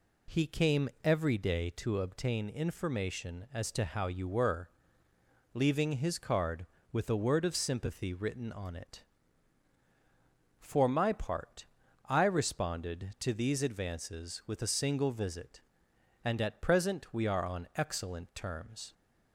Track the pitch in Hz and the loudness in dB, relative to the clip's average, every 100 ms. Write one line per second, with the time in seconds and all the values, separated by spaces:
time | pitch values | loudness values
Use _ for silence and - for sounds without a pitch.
0 | _ _ - 165 151 - 165 147 139 - | _ _ -4 0 0 2 4 4 2 0
1 | 156 156 160 110 98 85 87 - 123 98 | 4 4 4 2 2 2 0 -2 -2 0
2 | 92 - 127 113 104 110 170 - 170 117 | -2 -2 -2 -2 -4 -2 -4 -2 -2 0
3 | 95 - 90 87 92 117 110 - 98 107 | -2 -4 -8 -10 -8 -4 -2 -2 -2 -2
4 | 92 92 92 107 120 82 87 _ _ _ | -2 -2 -2 2 2 2 -6 _ _ _
5 | _ _ _ _ _ 120 139 139 151 135 | _ _ _ _ _ 2 2 4 0 0
6 | 165 170 - 110 82 82 90 _ _ 113 | -2 -4 0 2 2 -2 -10 _ _ -2
7 | - 110 113 156 170 - - 123 95 - | 0 0 4 2 2 -2 -2 -2 -2 -4
8 | 95 90 107 123 113 101 95 85 - - | -6 -2 -4 -4 -8 -6 -8 -8 -12 -18
9 | _ _ _ _ _ _ _ _ _ _ | _ _ _ _ _ _ _ _ _ _
10 | _ _ _ _ _ _ - 147 127 139 | _ _ _ _ _ _ 0 4 6 6
11 | 202 214 - 87 - - - _ _ _ | 2 0 -4 -4 -6 -18 -20 _ _ _
12 | - 139 196 175 - - 90 85 85 87 | 0 4 4 4 0 0 -2 0 -4 -6
13 | 95 - 127 110 123 139 139 101 90 82 | -8 -4 -2 0 0 2 0 -2 -4 -4
14 | - 82 85 - - 110 113 - 139 143 | -8 -8 -8 -10 -8 -4 -2 0 0 2
15 | 139 117 98 85 - - _ _ _ _ | 0 0 -2 -4 -12 -20 _ _ _ _
16 | _ _ 120 117 107 - - 180 180 185 | _ _ -2 0 -2 -2 4 4 4 -4
17 | - 117 107 95 90 90 87 - 151 - | -4 0 2 2 0 -4 -4 -4 -4 -4
18 | 92 87 87 - 98 82 95 110 - _ | -6 -6 -8 -8 -6 -6 -10 -14 -16 _
19 | _ _ _ | _ _ _